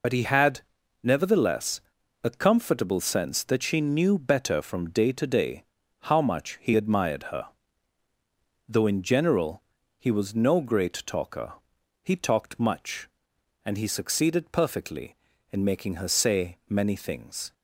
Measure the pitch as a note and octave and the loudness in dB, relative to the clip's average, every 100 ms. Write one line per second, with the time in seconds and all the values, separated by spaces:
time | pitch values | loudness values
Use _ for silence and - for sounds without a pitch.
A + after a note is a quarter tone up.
0 | B2 B2 A#2 C#3 C#3+ C3 _ _ _ _ | 0 -2 2 4 4 2 _ _ _ _
1 | A#2 C#3 F#3 G#3 G#2 C2 - - _ _ | 2 2 4 4 4 0 -6 -10 _ _
2 | _ _ A#2 - F#3+ A#3 - D3+ F#2 F#2 | _ _ -6 2 4 4 2 -2 0 -2
3 | - G#2 D2+ - - C3 - D#3+ D3 D3 | 0 -2 -2 -6 -2 -2 0 -2 0 2
4 | F#3 G3+ C3 C#3 - D#2 - F2+ E2+ G2 | 2 0 2 0 2 -2 -2 -6 -2 2
5 | A#2 B2+ C#3+ A#2+ C2 B1+ _ _ _ _ | 2 0 0 0 0 -6 _ _ _ _
6 | - D#3 C#3 D#2+ - - - A2 G#2+ G#2 | 0 2 2 -2 -8 -8 0 2 2 0
7 | E2+ C#2 - C2 - _ _ _ _ _ | 0 -4 -8 -10 -10 _ _ _ _ _
8 | _ _ _ _ _ _ - A2+ G#2+ G2+ | _ _ _ _ _ _ 0 2 4 0
9 | F2+ B2+ E3+ A2 D#2 - _ _ _ _ | 2 2 4 2 0 -8 _ _ _ _
10 | B2+ G#2 G2 A2+ B2 F3 B2+ A2 F2+ - | -2 0 0 2 4 2 2 0 0 -4
11 | - E2+ C2 - A1 - _ _ _ _ | -8 -6 -6 -8 -10 -14 _ _ _ _
12 | - F#3 - A2 - - A2+ F2 - - | -4 -4 0 0 -2 -2 -2 -2 -8 -12
13 | - _ _ _ _ _ G#2+ G#2 G#2+ - | -14 _ _ _ _ _ -8 -4 -4 -6
14 | - - D#3 E3+ - - D#3 - - D2 | -4 0 0 0 -2 0 0 -2 -8 -12
15 | B1 _ _ _ _ G2 G2 F#2+ G2+ E2+ | -12 _ _ _ _ -2 0 -2 -6 -6
16 | F2+ - A#2+ G2 F2+ F2 _ G2+ G#2 G2 | -2 0 2 2 -2 -10 _ 0 0 -2
17 | - C2+ A#1 - - _ | -6 -10 -10 -12 -14 _